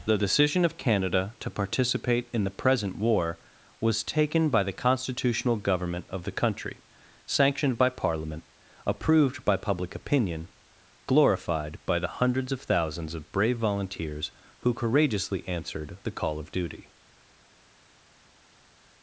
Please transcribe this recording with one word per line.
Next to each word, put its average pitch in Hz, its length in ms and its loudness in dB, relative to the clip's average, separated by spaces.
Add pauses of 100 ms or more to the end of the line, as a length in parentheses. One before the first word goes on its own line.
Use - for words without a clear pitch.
"The 107 120 2
decision 147 480 2
of 165 120 -2
Canada 95 600 0
to 107 120 -6
participate 120 800 -2
in 110 100 0
the 98 140 -4
present 104 400 0
war 92 400 2 (420)
was 113 240 0
taken 156 460 0
by 113 140 2
the 92 100 -2
constitutional 123 880 0
government 90 500 0
of 90 160 -6
the 95 80 -4
country, - 480 -4 (460)
sanctioned 139 520 2
by 127 120 4
Parliament, 80 560 -2 (400)
approved 156 580 2
by 98 140 2
public 90 360 -2
opinion, 87 540 0 (580)
glorified 90 800 2
by 87 140 2
the - 200 -4
hundreds 127 340 0
of 123 80 -6
thousands 82 520 0
of 78 200 -8
brave 117 240 2
volunteers 98 760 -2 (280)
who 123 140 2
courageously 117 720 0
answered 82 580 -6
the 107 80 -2
call 78 280 -2
of 76 100 -10
duty." - 440 -6 (2000)